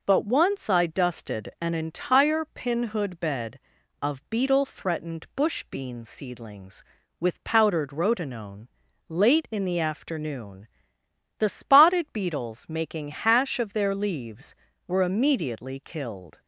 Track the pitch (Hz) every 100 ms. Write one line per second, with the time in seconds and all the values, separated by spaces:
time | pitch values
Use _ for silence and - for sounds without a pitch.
0 | - 190 202 254 370 403 - 180 175 190
1 | 175 - - 113 110 _ 170 165 160 -
2 | - 262 294 311 311 - 247 233 233 214
3 | 202 180 160 135 113 127 _ _ _ _
4 | 147 135 _ 226 262 269 277 - 190 175
5 | 170 165 - - 247 - - 139 131 120
6 | 113 - 131 123 113 101 92 - _ _
7 | _ _ 180 - - 226 214 175 139 147
8 | 185 233 147 120 104 98 117 _ _ _
9 | _ 165 214 311 - 208 185 175 160 151
10 | - 160 151 135 104 95 107 _ _ _
11 | _ _ _ _ 214 - - 277 330 359
12 | 311 214 185 151 120 110 - 160 160 160
13 | 147 143 220 233 269 - 220 214 202 196
14 | 208 160 117 107 - - _ _ - 185
15 | 185 196 277 254 143 113 127 135 - 160
16 | 127 98 87 -